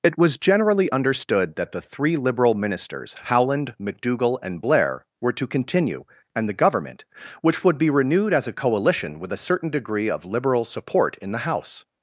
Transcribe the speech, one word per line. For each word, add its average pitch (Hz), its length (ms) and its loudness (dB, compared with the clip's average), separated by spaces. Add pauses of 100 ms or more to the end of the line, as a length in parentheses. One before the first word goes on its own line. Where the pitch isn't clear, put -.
It 156 140 2
was 160 220 4
generally 202 520 4
understood 117 640 0
that 87 160 -4
the - 80 -6
three 156 360 -2
Liberal 123 380 2
ministers 95 580 -4
Howland, 135 680 0
McDougall, 120 640 -2
and 90 220 -6
Blair 90 440 2 (140)
were 123 140 0
to 127 120 -4
continue 127 600 0 (320)
and 110 120 -2
the 101 40 -4
government, 98 520 0 (360)
which 160 240 0
would 165 120 4
be 156 140 4
renewed 156 420 2
as 139 140 0
a 113 60 -6
coalition 107 680 0
with 92 140 -8
a 98 40 -4
certain 165 340 -2
degree 107 380 -2
of 82 160 -4
Liberal 120 400 0
support - 520 -2
in 98 160 -10
the 117 60 -6
House. - 460 -8 (180)